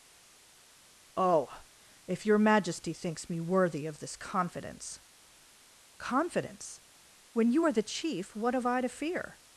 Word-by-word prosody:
"Oh! 175 -5 +2 0.4
if 185 +3 -5
your 210 0 +7
majesty 185 -6 +4
thinks 160 0 -7
me 165 -1 -3
worthy 170 -3 +1
of 155 -1 -9
this - - -9
confidence." 180 -3 -5 1.0
"Confidence! 290 +7 -2 0.5
When 230 0 +4
you 325 +6 +4
are 320 -2 +4
the 220 -4 +2
chief, 215 - -5
what 240 +4 0
have 255 -1 0
I 245 +1 +3
to 255 - 0
fear? 295 +8 -5
210 Hz, 130 wpm, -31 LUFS, 175-245 Hz, 1.0 s, your